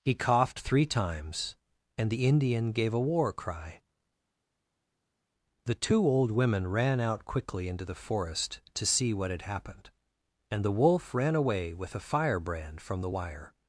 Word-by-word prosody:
He 130 -3 +2
coughed 125 +1 +3
three 140 +4 +3
times, 85 - -3 0.4
and 110 -1 -1
the 115 +3 0
Indian 125 -5 +3
gave 115 0 0
a 120 - +1
war 150 -1 +2
cry. 80 -3 -10 1.9
The 120 - 0
two 220 - +3
old 130 -4 +4
women 110 -5 +2
ran 120 +7 +2
out 110 -3 -2
quickly 95 -8 -4
into 90 +1 -7
the 90 -1 -8
forest 95 -8 -3
to - - -3
see 120 -3 +4
what 95 -2 -3
had 90 -3 -6
happened, 100 0 -10 0.6
and 105 -1 -2
the 100 -1 0
wolf 165 +7 +4
ran 140 +6 +2
away 100 - 0
with 95 +2 -10
a 95 - -7
firebrand 85 - -2
from 90 -1 -6
the 90 - -4
wire. 90 -2 -7
110 Hz, 160 wpm, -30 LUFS, 90-130 Hz, 1.9 s, old